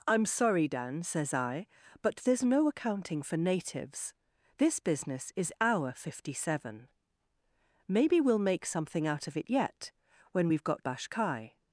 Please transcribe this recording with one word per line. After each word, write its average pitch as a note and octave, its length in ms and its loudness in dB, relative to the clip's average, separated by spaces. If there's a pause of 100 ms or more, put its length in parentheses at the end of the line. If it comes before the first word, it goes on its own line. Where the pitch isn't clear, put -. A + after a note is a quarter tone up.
"'I'm A3 180 4
sorry, G3 420 2
Dan,' C3+ 360 -4
says D3+ 300 -2
I, C3 340 -2 (340)
'but - 160 0
there's B3+ 260 2
no C4+ 240 4
accounting G3+ 540 -4
for D#3+ 160 -4
natives. E3 760 -4 (440)
This D#4 220 2
business C#3+ 560 -4
is F#3 260 -2
our G3 300 2
Fifty - 420 -10
Seven. B2+ 540 -6 (1000)
Maybe D4+ 320 4
we'll B3 200 4
make F#3+ 260 2
something D#3 400 -2
out D3+ 220 -2
of D#3 100 -6
it - 120 -6
yet, - 420 -2 (400)
when F3 180 2
we've D#3+ 180 2
got D3+ 200 -2
Bashkai. C3 760 -4 (180)